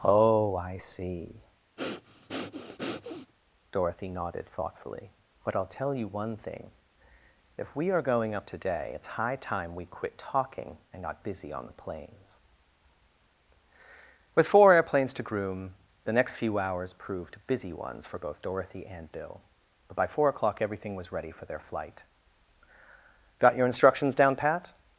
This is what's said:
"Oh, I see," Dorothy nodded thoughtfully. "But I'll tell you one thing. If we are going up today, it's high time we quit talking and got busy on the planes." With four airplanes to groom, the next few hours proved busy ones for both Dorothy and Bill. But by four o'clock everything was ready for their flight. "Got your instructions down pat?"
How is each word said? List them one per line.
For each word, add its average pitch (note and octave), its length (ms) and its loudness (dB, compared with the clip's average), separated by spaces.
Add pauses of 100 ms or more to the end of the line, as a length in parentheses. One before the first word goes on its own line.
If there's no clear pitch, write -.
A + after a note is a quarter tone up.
"Oh, G#2+ 520 6
I F2+ 240 -6
see," F2+ 640 -8 (2250)
Dorothy F2+ 380 -2
nodded F2 400 -8
thoughtfully. - 640 -10 (340)
"But A2 100 -4
I'll F#2+ 140 -2
tell C#3 260 -6
you A2+ 140 -4
one G#2 280 -6
thing. G2+ 360 -12 (880)
If - 180 -8
we E3 140 -2
are F3 120 2
going A#2 320 0
up G2 120 -6
today, E2+ 480 -4
it's - 120 -12
high A#2+ 300 -2
time F2 400 -6
we F2+ 80 -8
quit - 320 -8
talking - 640 -4 (160)
and F#2 80 -12
got E2 200 -8
busy F2 300 -8
on B1+ 140 -8
the - 80 -18
planes." - 680 -14 (1900)
With D#3+ 140 6
four G3+ 240 10
airplanes D3 420 4
to - 80 -6
groom, F#2+ 520 -4 (300)
the A2 100 -2
next B2+ 220 4
few G#2+ 220 0
hours F#2 360 -4
proved F#2 520 -10
busy G2 280 -2
ones A#1+ 320 -10
for - 120 -12
both - 240 -8
Dorothy F#2 440 -6
and E2 260 -14
Bill. D#2 300 -12 (440)
But - 120 -8
by F2+ 80 2
four D3 240 2
o'clock A2 320 0
everything G#2 340 -4
was F2+ 160 -10
ready D#2+ 180 -6
for - 140 -16
their D#2 160 -10
flight. D#2 440 -10 (1300)
"Got B2 180 6
your B2+ 100 4
instructions C3 500 6
down C#3 200 6
pat?" D#3+ 360 -2 (260)